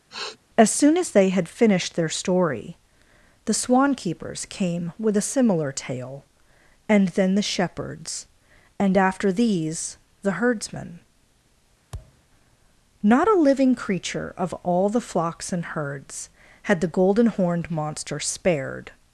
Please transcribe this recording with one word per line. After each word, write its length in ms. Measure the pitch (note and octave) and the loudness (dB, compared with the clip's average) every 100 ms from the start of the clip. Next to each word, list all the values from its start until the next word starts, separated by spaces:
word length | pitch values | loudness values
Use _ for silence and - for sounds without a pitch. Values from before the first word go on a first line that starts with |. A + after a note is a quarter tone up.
| _ - - - _ - | _ -14 -14 -16 _ 4
As 140 | A3 | 4
soon 260 | - D4 E4+ | 6 4 4
as 140 | E4+ | 2
they 200 | - F#3+ | 4 4
had 180 | F#3+ E3 | 2 -4
finished 460 | - A3+ F#3 - | 2 4 4 0
their 140 | - D#3+ | -4 -4
story 680 | - - F3+ F3 A2+ - - _ _ _ _ _ _ | -4 0 0 0 -2 -12 -20 _ _ _ _ _ _
the 80 | - | -4
swan 420 | G#3+ - B3 C#4 | -4 2 4 4
keepers 500 | C4+ F3 D#3 - - | 0 -4 -6 -8 -12
came 480 | - - F3+ E3+ F3 - | -12 -4 -4 -2 -6 -2
with 180 | A3 G#3 | 0 0
a 40 | |
similar 520 | - C4+ A#3+ E3+ C#3+ | 0 2 2 2 -2
tale, 520 | - - B2+ B2 C#3 _ _ _ _ _ _ - | -6 -8 -8 -10 -16 _ _ _ _ _ _ 2
and 200 | G#3 F#3+ | 4 4
then 260 | - F#3 | 2 2
the 80 | G3 | 2
shepherds, 840 | G3+ - F3 - C3+ D#3 D#3+ - - _ _ _ _ _ | 0 -2 -4 -4 -12 -12 -12 -12 -14 _ _ _ _ _
and 180 | G3 F#3+ | 2 4
after 360 | F#3+ F#3+ G3+ | 2 0 -2
these 640 | F#3 A#3+ F#3 D#3 E3 - - _ _ | 2 0 0 -2 -6 -10 -14 _ _
the 100 | G3 | -4
herdsmen. 680 | E3+ A#3+ A3 - - - E3+ _ _ _ _ _ _ _ _ _ - - _ _ _ _ _ _ _ _ _ | 0 0 -2 -6 -12 -14 -18 _ _ _ _ _ _ _ _ _ -18 -18 _ _ _ _ _ _ _ _ _
Not 260 | G#3 B3+ F#4 | 2 4 4
a 60 | |
living 400 | G4+ C#4 C4+ C4 | 4 4 4 2
creature 600 | B3 - F3+ - D#3 D#3+ - | 2 -2 -4 -4 -8 -10 -6
of 160 | F3 - | -6 -4
all 280 | F3+ F3 G3+ | -2 0 0
the 100 | A#3 | -2
flocks 520 | - F#3 E3 - - | -2 -4 -4 -6 -8
and 120 | F3+ | -6
herds 640 | D#3+ E3 C#3+ C#3 - - - _ - _ | -6 -8 -8 -10 -14 -16 -16 _ -20 _
had 160 | - F#3 | -2 0
the 80 | F3 | 0
golden 400 | F#3+ F#3 G3+ A#3 | 2 4 4 2
horned 420 | G3 F3 F3 D#3+ | 2 0 0 -4
monster 500 | E3 D3+ D3+ - C#3+ | -6 -6 -8 -10 -8
spared. 720 | - - G3 D3+ C3 B2+ C3+ _ _ | -8 -2 0 0 -4 -12 -16 _ _